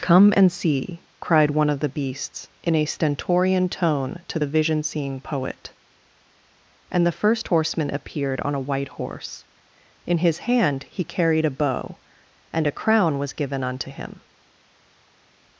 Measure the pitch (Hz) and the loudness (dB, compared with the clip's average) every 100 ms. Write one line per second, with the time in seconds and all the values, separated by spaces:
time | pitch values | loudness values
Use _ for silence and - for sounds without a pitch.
0 | - 175 202 196 190 - 170 139 - 170 | 6 8 8 6 4 4 -2 -2 -4 -10
1 | _ _ - 160 147 147 151 143 143 147 | _ _ 2 4 4 2 0 0 -2 -2
2 | 135 131 - - - _ - 160 151 - | -6 -6 -10 -14 -18 _ 0 0 0 0
3 | 151 143 - 175 185 185 185 - 170 147 | -2 0 0 2 4 2 0 0 0 0
4 | 131 - - 151 143 156 160 156 151 156 | -2 -8 -6 -4 0 0 2 0 -2 -4
5 | 139 135 - 139 127 - - _ _ _ | -6 -6 -6 -6 -4 -8 -14 _ _ _
6 | _ _ _ _ _ _ _ _ _ 175 | _ _ _ _ _ _ _ _ _ 2
7 | 175 - 214 226 - 165 156 - 147 147 | 2 2 0 0 0 0 0 -2 -2 -4
8 | - 151 139 131 143 143 135 139 139 - | -6 -4 -2 -2 -2 -4 -2 -4 -4 -6
9 | 127 - - - _ _ _ _ _ _ | -8 -8 -12 -16 _ _ _ _ _ _
10 | - 170 170 156 - 247 170 139 - - | -2 2 2 0 0 2 2 0 -6 -8
11 | - - 165 160 151 135 147 90 - - | -6 0 2 2 0 0 -2 -2 -6 -12
12 | _ _ _ _ _ 160 147 - - 220 | _ _ _ _ _ -2 -2 -2 2 2
13 | 175 139 143 - 139 135 127 127 - 139 | 2 0 -4 -4 -4 -2 -4 -6 -10 -10
14 | - - _ _ _ _ _ _ _ _ | -10 -12 _ _ _ _ _ _ _ _
15 | _ _ _ _ _ | _ _ _ _ _